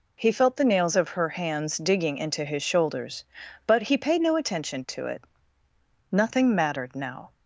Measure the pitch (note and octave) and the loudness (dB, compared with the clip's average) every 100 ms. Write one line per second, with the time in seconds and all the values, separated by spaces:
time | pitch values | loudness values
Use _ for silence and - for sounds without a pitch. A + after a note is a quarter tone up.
0 | _ _ A3+ A3 B3+ B3+ C4+ F#3+ F3 F#3 | _ _ 0 4 2 4 4 4 4 2
1 | E3 F#3 D#3+ F3+ E3+ D3+ D3+ - D#3+ G3 | 0 -2 -2 -2 -4 -2 -4 -2 0 2
2 | D#3+ C#3 D#3 D3+ C#3+ D3 - F3+ D#3 C3+ | 0 -2 -6 -4 -4 -4 0 2 2 -2
3 | A#2+ - - - - - - A#3 G#3+ C#4 | -8 -12 -16 -20 -20 -10 2 2 2 0
4 | C#4+ E4+ E4 D#4+ - F3 D3 C3+ C3 - | 2 2 2 2 0 -4 -4 -8 -8 -8
5 | B2 B2 _ _ _ _ _ _ _ _ | -6 -8 _ _ _ _ _ _ _ _
6 | _ F#3 A3+ C4 B3+ G3 D3+ C#3+ B2+ C3+ | _ 0 2 2 2 4 0 -2 -8 -6
7 | C3+ C3 A2+ _ | -8 -8 -18 _